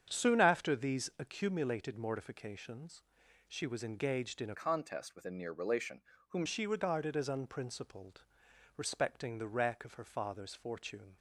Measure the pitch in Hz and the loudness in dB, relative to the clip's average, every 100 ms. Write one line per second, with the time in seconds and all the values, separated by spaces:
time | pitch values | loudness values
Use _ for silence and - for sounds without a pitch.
0 | - - 247 233 180 175 - 135 139 135 | -6 4 6 10 10 8 2 2 2 0
1 | - - 143 - 202 180 131 113 135 110 | -2 -6 -10 -2 0 2 2 0 -4 -4
2 | 113 110 - 113 110 101 - 117 165 - | -2 -2 -4 -10 -8 -8 -10 -10 -12 -16
3 | _ _ - - _ - 135 113 113 107 | _ _ -20 -20 _ -4 -2 -2 -4 0
4 | 139 127 120 - 110 104 160 160 147 76 | 2 2 -2 -6 -6 -2 0 0 0 -6
5 | - - 92 92 85 80 92 120 - - | -8 -10 -8 -6 -6 -2 2 2 0 -10
6 | _ - _ 185 165 - 208 214 190 156 | _ -20 _ -2 -2 -2 0 0 2 0
7 | 151 151 135 135 131 - 123 - - 98 | 0 0 0 -2 -4 -6 -6 -6 -10 -12
8 | 95 - _ _ - - - - - - | -16 -18 _ _ -20 -20 -18 -6 -6 0
9 | - - 127 113 110 117 120 117 113 - | 0 0 -6 -4 -2 2 2 2 -12 -14
10 | 107 - 104 101 98 - 120 113 - 101 | -8 -4 -4 -4 -10 -8 -8 -6 -8 -12
11 | 98 95 | -16 -20